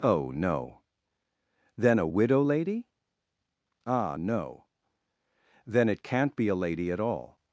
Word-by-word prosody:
"Oh, 65 -1 +2
no!" 60 -1 -3 1.0
"Then 120 -2 +5
a 80 - 0
widow 115 - +4
lady?" 165 +12 0 1.0
"Ah, 120 - -1
no!" 95 +2 -4 1.0
"Then 120 +1 +3
it 100 -4 -1
can't 135 +2 0
be 115 -3 +1
a 100 - +1
lady 90 -1 -2
at 90 - -3
all?" 115 +2 -4
110 Hz, 130 wpm, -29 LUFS, 90-125 Hz, 1.0 s, Then